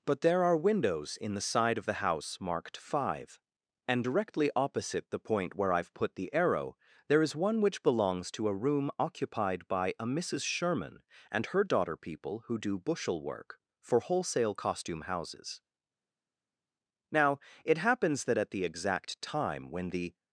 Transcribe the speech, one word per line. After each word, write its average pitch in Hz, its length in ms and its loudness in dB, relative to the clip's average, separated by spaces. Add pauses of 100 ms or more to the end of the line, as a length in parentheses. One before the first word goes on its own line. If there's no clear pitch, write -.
But 143 160 0
there 175 220 4
are 175 140 4
windows 135 600 0
in 101 180 -4
the 101 120 -4
side 117 300 2
of 101 80 -6
the 98 160 -2
house 85 400 0
marked 85 340 -4
five; 98 640 -4 (480)
and 123 160 2
directly 147 540 0
opposite 113 560 -2
the 101 80 -4
point 98 360 -2
where 95 180 2
I've 87 200 0
put - 220 -4
the 92 180 -6
arrow 101 440 0 (320)
there 151 120 6
is 151 140 0
one 208 260 0
which 202 220 0
belongs 98 480 2
to 110 160 -4
a 101 80 0
room 143 420 -2
occupied 101 720 -4
by 95 320 0
a 113 80 -6
Missus 147 380 -4
Sherman 143 580 -4 (300)
and 110 140 -2
her 190 180 0
daughter 87 320 2
people 90 500 -8
who 117 120 -2
do 101 200 -2
'bushel 95 440 -2
work' - 360 -10 (220)
for - 180 2
wholesale 127 560 0
costume 87 460 -4
houses. 85 600 -8 (1500)
Now, 143 300 4 (240)
it 160 140 4
happens 180 480 2
that 113 120 4
at 104 120 0
the 92 160 -2
exact 87 560 -2
time 76 480 -4
when 90 180 -4
the 87 260 -4 (200)